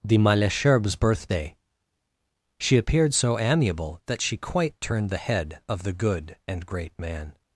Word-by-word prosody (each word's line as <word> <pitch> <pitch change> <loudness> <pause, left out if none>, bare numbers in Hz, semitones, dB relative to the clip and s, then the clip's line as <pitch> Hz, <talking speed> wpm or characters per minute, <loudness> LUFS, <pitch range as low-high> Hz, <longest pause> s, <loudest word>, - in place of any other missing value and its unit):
de 110 +1 +5
Malesherbes' 105 +2 +4
birthday: 95 -8 -1 1.0
she 130 - +4
appeared 150 +5 +3
so 120 -2 +3
amiable 90 - 0
that - - -4
she - - 0
quite 165 -4 -2
turned 110 -3 -2
the 95 - -3
head 80 -8 -3
of 90 -4 -5
the 100 -1 -4
good 90 -5 -3
and 90 -2 -7
great 85 -3 -8
man. 80 -3 -9
100 Hz, 150 wpm, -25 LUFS, 85-115 Hz, 1.0 s, de